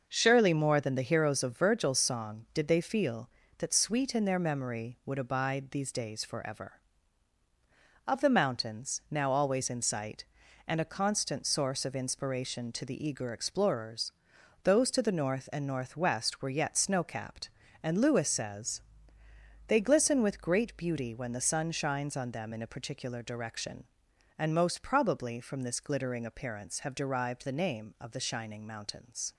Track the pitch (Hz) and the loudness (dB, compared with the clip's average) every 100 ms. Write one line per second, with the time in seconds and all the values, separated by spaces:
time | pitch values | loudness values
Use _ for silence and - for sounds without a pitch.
0 | _ - 226 240 196 156 151 147 143 131 | _ 4 8 8 8 6 6 4 4 0
1 | 123 165 151 139 127 120 185 226 147 127 | 2 4 4 2 -2 2 2 4 2 2
2 | - 123 107 110 - - 151 170 - 220 | 0 -2 -6 -10 -6 -4 2 2 2 0
3 | 156 113 120 _ _ _ 160 - - 233 | 0 -2 -10 _ _ _ 0 2 2 0
4 | 269 233 202 185 165 143 127 117 117 123 | 0 0 2 2 0 -2 -4 -6 -8 -10
5 | - 139 123 131 135 139 135 143 135 - | -6 -4 -2 -2 0 -2 -4 -6 -4 -4
6 | 113 107 - 117 - 107 - - _ _ | -6 -8 -8 -8 -8 -10 -12 -16 _ _
7 | _ _ _ _ _ _ _ _ _ _ | _ _ _ _ _ _ _ _ _ _
8 | - 254 285 226 139 120 117 107 131 - | -4 2 4 6 4 0 -6 -6 -6 -8
9 | _ 151 139 135 143 131 - 123 - 110 | _ -2 2 2 2 0 -2 -2 -2 -2
10 | 107 - - _ - - - 165 160 - | -6 -12 -18 _ -20 -16 -4 -2 -2 0
11 | 196 208 - 143 - - 135 135 135 131 | 0 0 -2 -4 -2 0 0 0 -4 -4
12 | 127 - 139 127 127 - 120 - 131 131 | -4 -4 -2 -2 -4 -6 -6 -8 -8 -4
13 | 151 131 123 110 - - 202 123 110 113 | -4 -4 -6 -4 -4 2 2 2 -4 -8
14 | - _ _ - - _ - 208 254 - | -8 _ _ -20 -20 _ 4 6 4 2
15 | 220 175 135 131 - 147 139 131 127 147 | 2 0 0 -2 -4 -4 -2 -4 -4 0
16 | 175 110 - - 135 135 147 - - 190 | 0 2 -2 -4 -4 -2 0 0 2 0
17 | 165 110 - - - _ - - 160 175 | 0 -6 -8 -12 -16 _ -20 -6 -2 4
18 | 285 240 147 - 107 101 117 - - - | 6 4 2 -2 -4 -6 -8 -10 -12 -20
19 | - - - - - - - 214 208 302 | -20 -20 -20 -20 -20 -20 0 2 6 6
20 | - 285 208 - - 185 233 - 170 156 | 6 4 4 0 0 2 0 -4 -4 -2
21 | 120 113 123 120 - 160 160 156 156 139 | -4 -6 -6 -2 0 0 -2 -2 -2 -2
22 | 143 139 123 117 110 110 113 139 - 143 | -2 -4 -6 -6 -8 -8 -8 -8 -8 -8
23 | 127 120 117 120 113 - - - - _ | -6 -8 -8 -6 -6 -6 -10 -10 -18 _
24 | _ _ _ - 156 160 175 - - 269 | _ _ _ -4 0 4 2 0 0 2
25 | 226 135 120 120 - 139 123 - - 139 | 2 0 -4 -8 -8 -6 -4 -6 -2 0
26 | 131 120 113 - 131 104 101 - 147 127 | 0 -2 -6 -6 -8 -8 -10 -8 -6 -4
27 | 139 131 123 123 143 135 190 113 107 - | -2 0 -2 -4 -4 -2 -2 -2 -10 -14
28 | 120 127 - 120 110 107 107 110 101 - | -12 -6 -4 -4 -6 -10 -10 -8 -10 -12
29 | - - - | -14 -8 -8